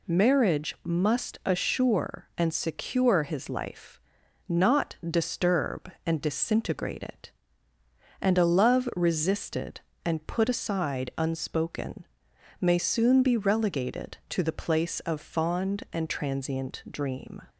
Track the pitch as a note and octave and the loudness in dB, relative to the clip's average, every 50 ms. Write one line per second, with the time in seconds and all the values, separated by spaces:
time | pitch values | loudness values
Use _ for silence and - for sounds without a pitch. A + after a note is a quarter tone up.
0 | _ - E3+ F3+ G3+ B3 C#4 C#4 B3 G3 D#3+ D3 D3 - - _ _ - E3+ F3 | _ 0 2 4 4 6 6 6 4 4 2 2 -2 -6 -10 _ _ -2 0 2
1 | F#3 G#3 A#3 B3 - - - - _ - F3+ - - - - - B3+ B3+ A3 E3 | 2 2 2 0 -2 -8 -14 -6 _ 0 0 0 0 -2 0 2 2 2 2 2
2 | - - - - - _ _ - E3+ E3 - - - E3 - - - - - B3+ | 0 -4 -8 -14 -16 _ _ 0 0 0 0 -2 -4 -4 -4 -6 -12 -4 0 2
3 | B3+ B3 G#3 E3 D3 - D#3 C3+ - - C3 - A1 - - - - - - _ | 4 4 4 4 2 0 -4 -6 -4 -4 -4 -4 -4 -6 -10 -14 -18 -20 -20 _
4 | _ _ _ _ _ _ _ _ _ - E3+ E3+ F3+ G#3+ C4+ D4 - - - _ | _ _ _ _ _ _ _ _ _ -2 2 2 4 4 4 2 0 -2 -8 _
5 | - E3+ D#3 E3+ D#3+ - - - F3+ F3 F3+ D#3 A#2+ - - - _ - - _ | -8 -2 -2 -2 -2 -2 -4 0 2 2 2 2 0 -2 -4 -8 _ -14 -18 _
6 | _ E3+ E3 D3 - D3+ - - - - G#3+ A3+ A3 - D3+ - - A2 - - | _ -2 -2 0 0 -4 -2 -2 -2 0 0 0 2 -2 -4 -4 -4 -6 -6 -8
7 | - - - _ - - _ _ _ _ _ _ _ _ _ _ _ _ _ _ | -10 -12 -12 _ -20 -20 _ _ _ _ _ _ _ _ _ _ _ _ _ _
8 | _ - - - - F#3+ F3+ F3+ F3 E3+ E3+ F#3 G#3 A#3+ B3+ B3+ B3+ B3+ - F3+ | _ -20 -10 0 2 2 4 4 4 4 6 6 6 6 4 4 0 -2 -2 2
9 | F3 E3+ E3 D#3 D3+ F3+ G#3 - - - - C3+ C3 C3 - - _ _ _ _ | 2 2 2 2 0 0 0 -2 -4 -6 -6 -6 -6 -6 -10 -14 _ _ _ _
10 | _ F3+ D#3+ D#3 - - - - A3 B3 B3 - - - G3+ G3 E3+ C#3+ C#3 B2+ | _ -2 -2 -2 -4 -4 0 0 2 2 0 -2 -4 -4 -2 -2 -2 -2 -2 -2
11 | C3 - - - D#3+ D#3+ E3 - - - - D#3+ D#3+ E3 - - - - - - | -4 -6 -2 -2 0 0 0 -4 -6 -4 -2 -2 -2 -2 -4 -8 -8 -6 -8 -12
12 | - _ _ _ _ _ _ _ - - - _ - F3 F3 F3 - - - A#3 | -14 _ _ _ _ _ _ _ -20 -20 -8 _ 2 2 2 2 0 -2 0 2
13 | A3+ A#3+ C4 C4 B3+ C4 A#3+ A3+ F#3+ G3 G#3 A3 A3 G3+ - C3+ B2 B2+ - - | 4 4 6 6 4 4 2 2 2 2 2 2 0 0 0 -2 -4 -4 -4 -8
14 | - - - - _ _ - - D#3+ D#3 - - - - D#3+ D#3+ E3 E3 - - | -10 -10 -12 -18 _ _ -2 0 0 0 -2 -4 -2 0 2 2 0 -2 -6 -6
15 | - - D#3+ D3+ - - - D#3+ D#3+ F3 F3 F3+ F#3+ F#3+ G3+ G3+ - - - E3 | -4 -4 -4 -4 -6 -6 -2 -2 0 0 0 0 -2 -2 -4 -4 -6 -6 -4 -4
16 | D#3+ D#3 - - D#3 C#3 C3+ C#3 C3+ - C3+ C3 C3+ C3 - - - - - - | -4 -4 -4 -4 -2 -2 -2 -2 -2 -4 -4 -4 -4 -6 -8 -12 -14 -12 -6 -4
17 | C#3+ C3+ C3 B2+ - - - - - - _ | -4 -4 -4 -6 -10 -12 -14 -14 -16 -16 _